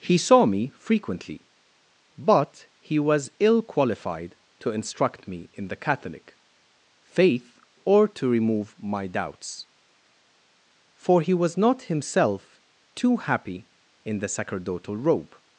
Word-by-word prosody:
He 180 - +4
saw 240 +9 +7
me 110 +7 -2
frequently, 210 - -4 0.7
but - - +2
he 155 - -3
was 150 -4 +1
ill 225 +2 +5
qualified 105 - -3 0.2
to - - -3
instruct - - -3
me 90 -2 -12
in 100 - -10
the - - -8
Catholic, - - -5 0.7
faith 125 -9 +1 0.2
or 205 +2 +6
to 200 -10 -6
remove 110 -3 0
my 100 -1 -5
doubts, 90 - -7 1.3
for 180 -1 +3
he 185 +3 +1
was 175 -1 0
not 250 +5 +3
himself 140 - -1 0.3
too 245 -1 +2
happy 95 - -4 0.4
in 105 -2 -4
the 100 - -4
sacerdotal 95 0 -6
robe. 145 +10 -1
135 Hz, 125 wpm, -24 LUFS, -, 1.3 s, saw